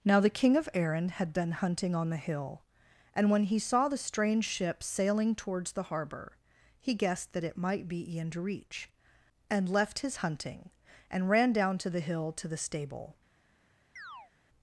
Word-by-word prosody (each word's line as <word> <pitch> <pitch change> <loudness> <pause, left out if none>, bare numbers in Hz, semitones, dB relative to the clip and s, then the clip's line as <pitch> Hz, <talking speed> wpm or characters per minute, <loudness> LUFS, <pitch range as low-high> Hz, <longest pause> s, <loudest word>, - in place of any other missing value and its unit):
Now 200 -1 +8
the 210 +1 +6
king 260 +5 +5
of 315 -1 +1
Erin 170 -1 +1
had 180 -2 -3
been 170 +1 -1
hunting 180 +2 -1
on 165 -1 0
the 165 - -2
hill, 145 -2 -6 0.5
and 205 +1 +4
when 210 0 +5
he 215 +2 +2
saw 245 +6 +4
the 280 -2 -1
strange 215 -3 +1
ship 175 -4 -2
sailing 210 +3 +2
towards 185 -4 -5
the 195 - -3
harbour, 160 -4 -7 0.4
he 260 - -1
guessed 190 -4 -1
that 180 - -3
it 165 +1 -5
might 185 +1 -2
be 170 0 -6
Ian 165 0 -4
Direach, 180 +4 -6 0.6
and 200 -3 +1
left 205 +2 +2
his 275 -2 -4
hunting, 165 0 -6 0.4
and 185 0 -1
ran 235 +4 +7
down 190 -3 +3
to 190 - -4
the 175 -1 -2
hill 160 -1 -3
to 160 +3 -7
the 160 -1 -5
stable. 145 -2 -6
185 Hz, 175 wpm, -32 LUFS, 165-210 Hz, 0.6 s, Now